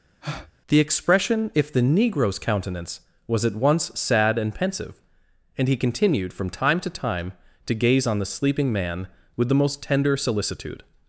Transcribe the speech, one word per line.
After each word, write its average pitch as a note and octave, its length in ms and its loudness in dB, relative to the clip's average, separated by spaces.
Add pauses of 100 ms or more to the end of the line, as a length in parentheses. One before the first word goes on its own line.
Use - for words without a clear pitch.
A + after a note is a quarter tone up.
(680)
The D3+ 120 6
expression G3 720 0
if D3 180 2
the B2 100 4
negro's D3+ 560 2
countenance F#2 640 -4 (260)
was A2+ 180 0
at G#2+ 100 0
once C#3+ 440 0
sad A2 400 2
and G#2+ 160 -2
pensive, - 460 -6 (580)
and C3 100 2
he C3+ 80 2
continued A#2+ 560 0
from F#2 160 -4
time D3+ 320 0
to F3 100 -6
time F#2 420 -4 (340)
to A#2+ 80 0
gaze B2 320 2
on G#2+ 120 0
the G2 60 -2
sleeping C#3 480 -2
man F2+ 340 -4 (300)
with A#2+ 120 0
the C#3 60 2
most C#3+ 280 0
tender C#3 340 2
solicitude. - 680 -4 (260)